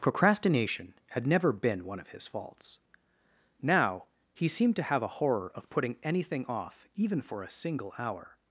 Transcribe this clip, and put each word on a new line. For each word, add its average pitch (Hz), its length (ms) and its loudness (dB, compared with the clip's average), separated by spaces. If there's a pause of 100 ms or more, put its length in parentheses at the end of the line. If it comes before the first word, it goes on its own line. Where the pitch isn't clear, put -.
Procrastination 143 920 2 (140)
had 120 180 -2
never 170 240 4
been 98 340 0
one 95 140 -8
of 78 80 -14
his - 180 -12
faults; - 540 -12 (800)
now, 135 440 2 (280)
he 165 140 0
seemed 233 300 2
to 170 60 -2
have 131 200 0
a 104 40 -2 (120)
horror 113 340 0
of - 160 -14
putting 123 320 -2
anything 156 460 -2
off 110 480 -8
even 202 260 0
for 104 220 -8
a 92 60 -12
single 127 500 -6
hour. 107 380 -6 (140)